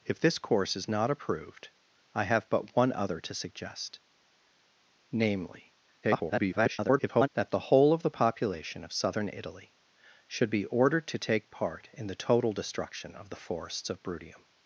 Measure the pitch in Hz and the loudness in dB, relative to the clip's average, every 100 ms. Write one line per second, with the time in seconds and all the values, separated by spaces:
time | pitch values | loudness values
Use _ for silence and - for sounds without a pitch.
0 | - 110 160 - - 107 92 98 92 107 | -4 0 0 0 0 2 2 -4 -2 0
1 | 117 143 - 82 71 - - _ _ _ | 0 -2 -4 -4 -6 -18 -20 _ _ _
2 | _ 110 95 113 - 110 - - 127 - | _ -4 2 0 2 -2 2 2 2 2
3 | 98 82 - - 87 - 90 - - - | -4 -4 -8 -10 -10 -10 -12 -10 -12 -14
4 | _ _ _ _ _ _ _ _ _ _ | _ _ _ _ _ _ _ _ _ _
5 | _ 113 110 98 82 53 - _ _ _ | _ 2 2 2 -4 -14 -20 _ _ _
6 | 113 - 80 117 101 90 110 - 104 135 | 2 2 2 0 0 2 0 0 2 2
7 | 104 120 131 - 101 98 - 135 143 165 | 4 4 4 2 -2 -4 4 6 8 4
8 | 165 - 113 - 117 82 - 85 82 - | 0 2 0 2 -4 -2 -8 -12 -8 -2
9 | 101 98 104 - 92 87 - _ _ _ | -2 0 -4 -6 -12 -14 -20 _ _ _
10 | - - _ - 113 107 98 120 135 160 | -20 -20 _ -2 0 0 0 2 4 2
11 | - 117 - 110 _ - 95 80 - - | -4 -6 0 -2 _ -6 -6 -6 -16 -12
12 | 104 92 - 120 120 98 - - 85 - | -10 -6 2 2 2 -2 -6 -6 -8 -10
13 | 87 - 98 - - 82 82 - - 92 | -14 -16 -16 -16 -8 -8 -6 -10 -8 -8
14 | - 85 82 - _ _ | -6 -8 -10 -20 _ _